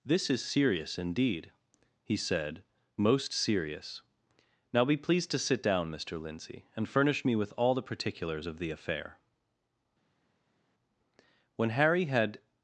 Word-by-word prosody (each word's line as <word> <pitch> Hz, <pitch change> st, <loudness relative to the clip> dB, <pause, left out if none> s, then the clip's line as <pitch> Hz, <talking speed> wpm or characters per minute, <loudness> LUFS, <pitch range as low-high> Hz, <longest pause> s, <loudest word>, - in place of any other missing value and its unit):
"This 160 Hz, +3 st, +2 dB
is 125 Hz, -3 st, 0 dB
serious, 115 Hz, -, +1 dB
indeed," 90 Hz, +1 st, -1 dB, 0.5 s
he -, -, -1 dB
said, 75 Hz, 0 st, -2 dB, 0.3 s
"most 115 Hz, +7 st, +3 dB
serious. 80 Hz, -9 st, -1 dB, 0.7 s
Now 120 Hz, +1 st, +5 dB
be 150 Hz, -, +4 dB
pleased 170 Hz, +3 st, +1 dB
to 145 Hz, -, +2 dB
sit 130 Hz, -1 st, +1 dB
down, 90 Hz, -6 st, +1 dB
Mister 80 Hz, +1 st, -7 dB
Lindsay, 80 Hz, 0 st, -12 dB
and 110 Hz, -1 st, -3 dB
furnish 140 Hz, +1 st, +3 dB
me 125 Hz, -, +3 dB
with 105 Hz, -2 st, -1 dB
all 125 Hz, +2 st, +4 dB
the 130 Hz, -, -2 dB
particulars 80 Hz, -6 st, -5 dB
of 80 Hz, -2 st, -8 dB
the 85 Hz, -3 st, -4 dB
affair." 80 Hz, -, -6 dB, 2.4 s
When 115 Hz, 0 st, +1 dB
Harry 155 Hz, +9 st, +4 dB
had 110 Hz, -6 st, +1 dB
115 Hz, 140 wpm, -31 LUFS, 85-135 Hz, 2.4 s, Now